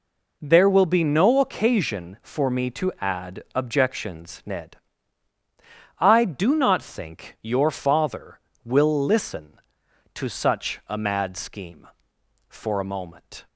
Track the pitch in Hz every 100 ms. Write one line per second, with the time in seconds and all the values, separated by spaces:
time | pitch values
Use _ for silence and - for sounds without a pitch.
0 | _ _ _ _ 147 165 196 196 180 180
1 | 156 151 190 269 269 - 226 233 147 98
2 | 87 98 - - 135 127 127 - 185 -
3 | 98 92 92 95 - 127 127 143 131 -
4 | 104 82 85 - - 92 78 - _ _
5 | _ _ _ _ _ _ _ - - _
6 | 180 226 226 135 214 311 254 185 - -
7 | 80 82 - - 110 123 151 - 143 151
8 | 151 85 78 - _ _ 117 131 151 151
9 | 139 220 - - 76 _ _ _ _ _
10 | _ - 127 - 139 107 - - - 107
11 | 107 101 95 90 - 107 87 78 - _
12 | _ _ _ _ _ - 110 101 98 98
13 | 87 82 _ - -